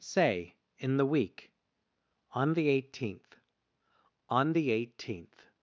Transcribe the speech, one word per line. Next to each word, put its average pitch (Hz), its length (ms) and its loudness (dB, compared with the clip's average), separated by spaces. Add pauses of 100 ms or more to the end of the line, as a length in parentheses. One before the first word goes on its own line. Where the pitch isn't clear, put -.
"Say, 104 520 0 (240)
in 131 180 0
the 139 80 4
week." 135 480 -2 (760)
"On 143 240 -2
the 156 140 0
eighteenth?" 131 680 -4 (920)
"On 139 260 2
the 156 180 2
eighteenth." 110 760 -6 (140)